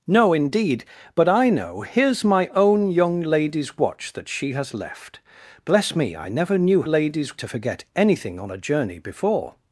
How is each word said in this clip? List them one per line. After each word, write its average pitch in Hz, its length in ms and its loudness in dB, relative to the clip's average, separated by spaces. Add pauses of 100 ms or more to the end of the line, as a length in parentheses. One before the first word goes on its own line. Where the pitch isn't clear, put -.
'No, 202 260 4
indeed 147 500 0 (320)
but 165 140 4
I 240 200 4
know 95 320 -2
here's 262 420 0
my 190 240 4
own 202 440 2
young 175 300 2
lady's 156 560 -2
watch - 360 -2
that 95 140 -12
she - 260 -6
has 135 200 -6
left. - 460 -12 (440)
Bless 202 320 0
me! 117 200 0
I 80 120 -10
never 170 300 -2
knew 180 260 4
lady's 156 560 -2
to 117 120 -10
forget 110 400 -6 (100)
anything 160 440 0
on 95 120 -10
a 92 60 -10
journey 107 420 -4
before.' 107 560 -4 (160)